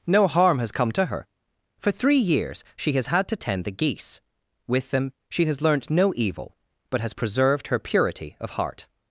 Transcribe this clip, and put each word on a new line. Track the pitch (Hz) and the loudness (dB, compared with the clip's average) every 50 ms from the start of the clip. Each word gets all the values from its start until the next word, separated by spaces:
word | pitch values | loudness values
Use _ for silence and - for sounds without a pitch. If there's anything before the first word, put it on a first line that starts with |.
| _ | _
No | - 180 208 208 | 4 4 4 4
harm | 165 135 170 185 185 151 | 4 4 4 4 6 4
has | 127 120 110 | 2 0 -2
come | - - 127 113 - | 0 0 0 0 2
to | - 190 | 0 -2
her; | 143 107 73 - _ _ _ _ _ _ _ _ _ _ | -2 -2 -6 -8 _ _ _ _ _ _ _ _ _ _
for | _ - 208 | _ -2 -2
three | 196 - - 277 294 277 226 | 0 2 2 2 4 4 4
years | 175 160 110 82 65 69 - - - _ | 2 2 0 0 -2 -6 -8 -10 -10 _
she | - - 156 131 | -4 -2 0 0
has | 135 120 | 0 0
had | 131 160 185 190 | 0 0 -2 0
to | - 220 | -2 -6
tend | - - 123 98 95 85 | -6 -4 -4 -2 -2 -4
the | 104 95 | -6 -4
geese; | - 156 151 101 - - - - - _ _ _ _ _ _ _ _ _ | -2 -2 -2 -2 -2 -4 -6 -6 -6 _ _ _ _ _ _ _ _ _
with | - 123 131 - - | -2 0 0 0 0
them | - 135 135 135 _ _ _ _ | -2 -2 -2 -4 _ _ _ _
she | - - 165 | -2 0 0
has | 156 147 135 | 0 0 0
learnt | 147 160 151 139 - - | 2 2 2 2 0 0
no | 151 170 190 202 - | 2 2 2 2 2
evil, | 120 117 98 87 - 62 - _ _ _ _ _ _ _ _ | 0 -2 -2 -2 -6 -12 -12 _ _ _ _ _ _ _ _
but | - 117 | -4 -4
has | 113 110 - | -2 -4 -4
preserved | - 120 107 101 127 131 135 143 143 - | -4 -4 -2 0 2 2 2 2 0 -2
her | - 127 110 | -4 -4 -4
purity | _ - - 196 135 92 85 - 78 73 - _ | _ 0 0 2 2 0 -2 -6 -12 -12 -10 _
of | 113 - | -12 -8
heart. | - - 90 73 - - - _ _ _ _ _ | -4 -4 -4 -4 -6 -12 -20 _ _ _ _ _